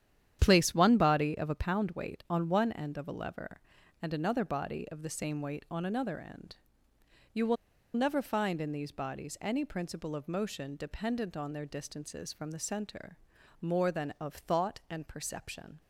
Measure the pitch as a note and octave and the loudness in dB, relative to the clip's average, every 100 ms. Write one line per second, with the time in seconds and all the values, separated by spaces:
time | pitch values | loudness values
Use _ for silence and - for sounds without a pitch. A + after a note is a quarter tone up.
0 | _ _ _ _ - F3+ - E3 F#3+ A#3 | _ _ _ _ 8 10 8 6 8 10
1 | D#3 D3+ D3+ D#3 D3+ D3 - G3 G3+ - | 8 6 2 0 -2 -2 0 0 0 -4
2 | - - - E3+ E3+ F#3+ A3+ - D3+ D3+ | -8 -10 -2 0 4 2 2 -2 -6 -6
3 | C#3 A#2+ - - - - _ - - _ | -6 -6 -6 -6 -12 -14 _ -20 -20 _
4 | E3 D#3 F3 A#3+ F#3+ C#3+ - - - D3+ | -4 0 0 0 0 -2 -2 -6 -8 -8
5 | D#3 - D3+ D3 C#3+ D3 - E3+ F#3 A#3+ | -8 -6 -4 -2 -4 -6 -6 -4 -2 -2
6 | A#3+ D#3 - - - - _ _ _ _ | -2 -6 -8 -14 -16 -20 _ _ _ _
7 | _ - _ A3 A3+ A#3 _ _ _ A#3 | _ -20 _ -2 2 0 _ _ _ 2
8 | C#4 C#4+ - G#3+ G#3 E3 D3+ D3 D3 - | 2 2 0 0 2 0 -2 -2 -6 -4
9 | C3+ C3+ C#3 - G3 B3+ D4 F#3 F3 F3 | -6 -6 -10 -6 -2 -2 -2 -4 -6 -6
10 | D#3+ D3+ C#3 F3+ G#3+ - C#3 C#3+ D3+ - | -4 -4 -2 -4 -4 -6 -8 -8 -8 -4
11 | A3 A#3+ G3+ E3 D3 D3+ D3 D3 - D3 | -2 -2 -4 -4 -6 -6 -6 -8 -8 -12
12 | D3+ - - - D3+ D#3+ - G#3 G#3 - | -10 -10 -12 -8 -8 -6 -4 -4 -6 -10
13 | - - - _ - - E3+ F3 F3+ E3 | -16 -18 -20 _ -20 -8 0 4 4 2
14 | D3 - D3+ - - E3+ F#3+ - _ D#3+ | -4 -6 -8 -8 0 2 2 -4 _ -10
15 | D3+ D#3 - - - - - D#3 | -8 -10 -8 -8 -10 -14 -14 -18